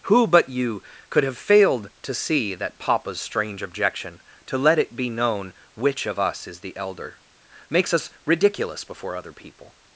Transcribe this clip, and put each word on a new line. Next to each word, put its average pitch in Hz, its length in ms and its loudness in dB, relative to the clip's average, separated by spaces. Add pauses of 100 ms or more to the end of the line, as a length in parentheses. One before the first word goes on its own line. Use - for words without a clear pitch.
Who 233 240 6
but 165 220 4
you 123 320 -4 (280)
could 147 140 2
have 135 140 -4
failed 156 540 4 (100)
to - 140 -6
see 117 400 -2
that 92 240 -8
papa's 110 420 -2
strange 107 400 -4
objection 92 600 -4 (260)
to 135 100 -4
let 156 220 4
it 123 160 -2
be 123 140 -4
known 113 440 -2 (220)
which 135 320 -2
of 101 100 -4
us 98 300 -2
is 87 140 -14
the 95 140 -10
elder 95 440 -10 (500)
makes 180 240 2
us 165 160 0 (160)
ridiculous 156 580 2
before 92 320 -8
other 85 180 -10
people? - 420 -20 (200)